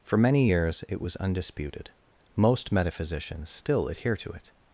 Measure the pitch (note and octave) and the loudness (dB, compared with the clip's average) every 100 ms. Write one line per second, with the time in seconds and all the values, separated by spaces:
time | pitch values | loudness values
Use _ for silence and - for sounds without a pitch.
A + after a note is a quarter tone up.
0 | - G#2+ A#2+ C#3+ B2 F2 E2 E2 - - | 0 4 4 6 4 4 2 -2 -6 -6
1 | F2+ - F#2+ F#2 E2+ - D2 - - _ | -6 -4 -2 -2 -4 -6 -10 -10 -16 _
2 | _ _ _ - A2 B2 - G2 F2 - | _ _ _ 2 4 4 2 0 0 -2
3 | D#2+ D#2 - D#2 D2+ - - C#3 C2+ - | -6 -6 -6 -10 -8 -6 -2 0 0 -2
4 | A#2+ G#2 - - - _ _ | -2 -2 -6 -12 -18 _ _